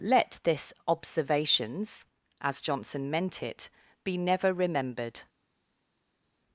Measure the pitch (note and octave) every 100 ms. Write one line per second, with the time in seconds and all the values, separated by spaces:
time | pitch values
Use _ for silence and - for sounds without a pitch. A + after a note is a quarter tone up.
0 | G3+ B3 - - E3+ C#3+ - - - E3
1 | - - C#3+ D3 D3+ - A2 D3 G#3+ -
2 | - _ _ _ C#3+ C3+ - C#3 G2+ C#3
3 | C#3 D#3+ F#3 - A#2+ - - _ _ _
4 | - F3+ F3+ F#3 F#3+ F3+ F3+ D3+ C3 A#2+
5 | A#2 - - _ _ _ _ _ _ _
6 | _ _ _ _ _